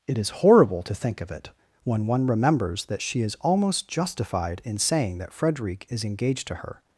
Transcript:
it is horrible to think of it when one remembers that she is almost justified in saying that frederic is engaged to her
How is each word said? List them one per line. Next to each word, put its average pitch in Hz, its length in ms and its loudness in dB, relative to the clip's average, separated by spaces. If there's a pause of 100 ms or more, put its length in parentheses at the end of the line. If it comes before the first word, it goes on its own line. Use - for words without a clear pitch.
it 135 100 -2
is 104 120 -2
horrible 143 540 6
to 95 140 -6
think - 260 -4
of 92 100 -10
it - 200 -12 (320)
when 110 240 0
one 127 200 2
remembers 113 580 2
that 104 160 -6
she - 200 -4
is 107 200 -2
almost 190 480 0
justified 95 760 -4
in 107 140 -6
saying 104 400 0
that 90 140 -10
frederic 123 560 -2
is 113 160 -6
engaged 120 440 -2
to - 60 -4
her - 260 -14 (160)